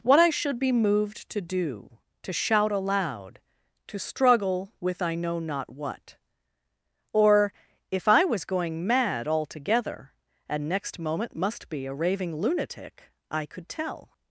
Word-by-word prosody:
What 270 Hz, +6 st, +8 dB
I 340 Hz, 0 st, +8 dB
should 285 Hz, -4 st, -1 dB
be 260 Hz, +1 st, +1 dB
moved 210 Hz, -3 st, +1 dB
to 210 Hz, -, -3 dB
do, 160 Hz, -, -5 dB, 0.2 s
to 185 Hz, -, -6 dB
shout 210 Hz, +4 st, +3 dB
aloud, 190 Hz, -, -2 dB, 0.5 s
to 200 Hz, -, -7 dB
struggle 195 Hz, -6 st, +3 dB
with 180 Hz, 0 st, -2 dB
I 170 Hz, -2 st, 0 dB
know 170 Hz, 0 st, -2 dB
not 145 Hz, -5 st, -4 dB
what; 140 Hz, +2 st, -9 dB, 1.0 s
or 210 Hz, -1 st, +6 dB, 0.4 s
if 190 Hz, +1 st, -3 dB
I 215 Hz, +10 st, +8 dB
was 225 Hz, -, -1 dB
going 175 Hz, -2 st, -2 dB
mad 235 Hz, -, +2 dB
altogether, 155 Hz, -, -1 dB, 0.4 s
and 150 Hz, 0 st, -2 dB
next 195 Hz, +5 st, -3 dB
moment 165 Hz, +7 st, -3 dB
must 195 Hz, +7 st, -3 dB
be 140 Hz, -4 st, -5 dB
a 135 Hz, -, -5 dB
raving 175 Hz, +3 st, -1 dB
lunatic, 335 Hz, -, -4 dB, 0.2 s
I 155 Hz, -1 st, -2 dB
could 175 Hz, +3 st, -14 dB
tell. 315 Hz, 0 st, -7 dB
185 Hz, 145 wpm, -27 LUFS, 160-215 Hz, 1.0 s, What